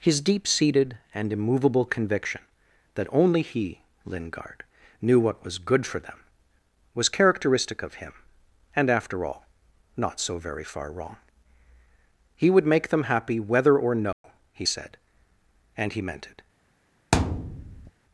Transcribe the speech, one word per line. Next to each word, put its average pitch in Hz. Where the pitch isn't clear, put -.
His 151
deep 196
seated 139
and 107
immovable 123
conviction 104
that 101
only 170
he 101
Lingard -
knew 123
what 113
was 92
good 123
for -
them -
was 117
characteristic 151
of 78
him 78
and, 143
after 110
all, -
not 113
so 90
very 78
far 73
wrong. 82
He 160
would 185
make 156
them 156
happy 117
whether 123
or 120
no, 104
he 98
said, -
and 104
he 110
meant 87
it. -